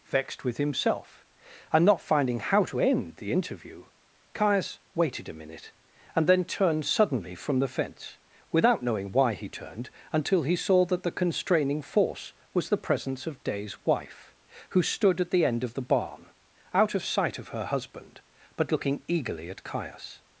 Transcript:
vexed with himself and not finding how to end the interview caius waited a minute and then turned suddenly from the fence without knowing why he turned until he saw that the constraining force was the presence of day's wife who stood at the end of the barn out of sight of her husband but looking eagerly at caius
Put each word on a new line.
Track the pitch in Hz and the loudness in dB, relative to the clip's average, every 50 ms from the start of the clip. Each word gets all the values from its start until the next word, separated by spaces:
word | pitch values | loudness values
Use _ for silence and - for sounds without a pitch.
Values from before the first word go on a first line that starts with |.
| _ | _
vexed | - - 135 135 - - - - | -2 -2 -2 -2 -2 -12 -4 -4
with | 127 113 | -4 -2
himself | - 143 147 135 - - 226 - 98 - - - - _ _ _ _ - - - - - - | 0 -2 -2 -2 0 0 0 0 -2 -6 -16 -20 -20 _ _ _ _ -20 -20 -20 -20 -4 0
and | - 160 170 | 4 4 6
not | 190 196 165 | 6 4 2
finding | - - 156 147 139 123 120 113 | 2 2 2 2 4 2 0 -4
how | - - 190 208 180 | 0 2 2 2 2
to | - - 120 | 2 0 0
end | 151 254 277 147 98 80 - | 2 2 2 0 -2 -4 -10
the | - 104 101 | -8 -4 0
interview | 117 180 - - 110 82 - 82 82 87 90 _ _ _ _ _ _ _ _ _ _ | 0 0 0 -2 -10 -10 -12 -14 -14 -16 -18 _ _ _ _ _ _ _ _ _ _
caius | - 214 208 202 196 - - - - _ _ _ | 0 2 2 2 0 -2 -4 -10 -16 _ _ _
waited | 160 170 143 - - 92 90 | 0 0 0 -2 -8 -10 -10
a | 82 | -12
minute | 78 78 78 80 80 - - _ _ _ _ _ _ - - - | -12 -12 -14 -14 -16 -16 -20 _ _ _ _ _ _ -20 -4 0
and | - 156 | 2 4
then | 156 185 185 180 | 4 4 4 2
turned | - - - 202 170 156 156 151 | -2 0 0 2 2 2 0 -2
suddenly | - - - 214 - 139 110 87 90 90 | -2 2 2 2 2 2 -4 -2 -6 -12
from | - - - 139 127 | -8 -4 -2 0 0
the | 135 | 0
fence | 127 - - 131 80 - - - - - _ _ _ _ - _ _ | 0 -2 -4 -4 -4 -8 -14 -18 -18 -18 _ _ _ _ -20 _ _
without | - 160 170 240 240 147 123 | 0 4 4 4 2 2 0
knowing | 123 113 101 98 98 | -2 0 0 -2 0
why | 95 131 135 120 104 | 2 2 2 2 0
he | 90 104 - | -4 -8 -10
turned | - - - 71 80 101 127 - _ - - - | -10 -10 -12 -10 -8 -10 -10 -10 _ -20 -10 -2
until | - 156 143 - 196 175 135 | -2 -2 0 2 0 2 2
he | 143 175 | 2 0
saw | 165 - - 190 180 180 | 0 2 4 4 4 4
that | 170 180 180 - | 4 0 -2 -2
the | 175 | -4
constraining | - - 180 175 - - - - 185 160 143 139 143 156 | -2 0 0 0 0 -2 0 2 2 2 2 0 -2 -2
force | 139 - - 214 185 - 147 - - - _ _ _ _ _ | -6 0 2 2 2 2 -2 -8 -12 -16 _ _ _ _ _
was | 185 156 - | -2 0 0
the | 214 | -2
presence | - - - 151 117 - 139 135 127 - | -4 0 0 0 0 0 -4 -6 -4 -6
of | 170 143 - _ | -10 -10 -6 _
day's | 135 104 101 104 104 - - _ | -4 -4 -4 -6 -8 -10 -4 _
wife | 170 143 95 73 - - - - - _ _ _ _ - - - _ | 0 0 0 0 -10 -18 -20 -20 -20 _ _ _ _ -20 -20 -20 _
who | - 185 | 0 0
stood | 165 - - - - 196 175 160 | 2 2 -2 2 4 4 4 2
at | 180 - | -2 0
the | - 180 160 | 2 2 2
end | 135 117 117 127 | 2 2 0 -2
of | 117 - | -2 -4
the | 135 | -6
barn | 123 - 147 123 95 78 73 - - - _ _ _ _ _ _ _ _ - | 2 2 2 2 2 -2 -8 -14 -18 -20 _ _ _ _ _ _ _ _ 2
out | 185 214 208 - | 2 2 2 0
of | 185 - | -4 -4
sight | - - 208 180 127 - - | -2 -2 0 0 -2 -4 -6
of | 113 - | -10 -8
her | - 113 98 | -6 -6 -4
husband | - 139 135 131 - - 73 71 - - - _ _ _ _ - _ _ | -2 -2 -4 -4 -6 -14 -16 -16 -16 -20 -20 _ _ _ _ -20 _ _
but | - 156 139 | -4 -2 0
looking | 156 143 - 139 139 131 - | 0 -2 0 -2 -2 -2 -2
eagerly | - 175 165 127 - 90 80 82 87 | -2 -2 -2 -2 -4 -6 -6 -6 -10
at | 95 - _ | -12 -12 _
caius | - - 120 92 76 - - - - - - _ _ _ _ | -8 -6 -6 -6 -8 -10 -14 -16 -16 -16 -20 _ _ _ _